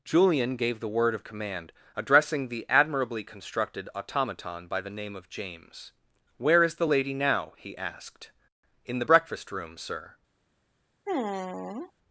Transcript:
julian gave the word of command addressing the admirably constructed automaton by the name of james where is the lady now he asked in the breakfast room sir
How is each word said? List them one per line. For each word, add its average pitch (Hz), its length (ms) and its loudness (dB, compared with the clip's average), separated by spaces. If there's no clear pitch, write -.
julian 147 520 4
gave 117 240 -2
the 110 100 -4
word 117 240 2
of 107 100 -8
command 101 480 -8
addressing 139 520 4
the 117 200 -6
admirably 131 560 2
constructed 101 720 -4
automaton 95 720 -4
by 95 140 -2
the 98 80 -10
name 104 260 -8
of 92 140 -14
james 87 640 -12
where 165 260 4
is 165 140 0
the 170 100 2
lady 139 260 2
now 135 460 0
he - 180 -12
asked - 540 -10
in 123 120 -4
the 120 60 -2
breakfast 156 500 4
room 87 240 -8
sir 80 420 -10